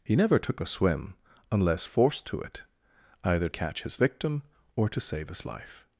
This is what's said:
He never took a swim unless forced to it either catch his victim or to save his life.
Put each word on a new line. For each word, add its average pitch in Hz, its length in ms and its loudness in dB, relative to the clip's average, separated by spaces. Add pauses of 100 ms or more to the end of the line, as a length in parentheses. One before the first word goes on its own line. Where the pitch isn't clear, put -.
He 107 120 2
never 190 240 4
took - 200 -4
a 82 60 -4
swim 90 500 0 (360)
unless 90 340 2
forced - 420 2
to - 140 -6
it - 220 -12 (600)
either 87 260 2
catch - 360 -6
his - 120 -6
victim 147 460 0 (320)
or 107 140 2
to - 120 -4
save 78 280 -6
his - 180 -10
life. - 400 -14 (140)